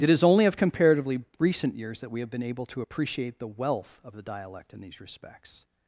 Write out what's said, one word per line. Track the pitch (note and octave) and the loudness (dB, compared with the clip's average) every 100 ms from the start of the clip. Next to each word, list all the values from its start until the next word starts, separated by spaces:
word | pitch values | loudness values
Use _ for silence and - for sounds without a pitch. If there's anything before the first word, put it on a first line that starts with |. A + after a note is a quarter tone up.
It | D3 | 4
is | E3 | 6
only | F3 G3 | 6 8
of | G#3 - | 4 4
comparatively | F#3 - E3 D3 C3+ B2+ A#2+ _ | 0 4 4 4 0 -6 -8 _
recent | E3 F3 C3+ | 0 2 -4
years | A2+ A2 A#2+ | -4 -10 -10
that | A#2+ | -10
we | A#2 | -8
have | A#2+ | -6
been | A#2+ | -6
able | A#2+ B2 | -6 -8
to | B2 C3 | -8 -8
appreciate | A#2 - D3 - B2 - | -8 -6 -6 -4 -8 -8
the | A2+ | -14
wealth | G#2 C3+ A#2 F2+ _ | -6 -4 -4 -6 _
of | B2 | -20
the | G#2 | -16
dialect | G#2 G2+ F#2+ F#2+ - | -12 -12 -12 -16 -18
in | G#2 | -18
these | F#2+ - | -18 -18
respects. | F#2+ - - - - - _ _ | -20 -18 -20 -20 -20 -20 _ _